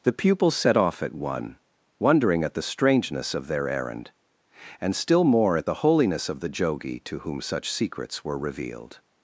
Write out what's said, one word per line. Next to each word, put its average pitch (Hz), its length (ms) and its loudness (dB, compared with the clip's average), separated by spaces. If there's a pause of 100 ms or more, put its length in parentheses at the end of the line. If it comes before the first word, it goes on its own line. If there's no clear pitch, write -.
The 120 100 2
pupils 190 420 2
set 117 220 4
off 90 260 2
at 73 100 -6
one, 64 460 -8 (400)
wondering 107 440 4
at 78 120 -4
the - 80 -4
strangeness 123 720 0
of 69 120 -6
their 71 220 -2
errand, 60 400 -6 (720)
and 95 160 -2
still 170 280 2
more 113 340 4
at 78 100 -2
the 85 160 -2
holiness 143 480 2
of 71 100 -6
the 80 100 -4
jogi 69 500 -4
to - 200 -10
whom 71 220 -6
such - 300 -6
secrets - 520 -6
were 73 140 -4
revealed. 65 640 -8 (220)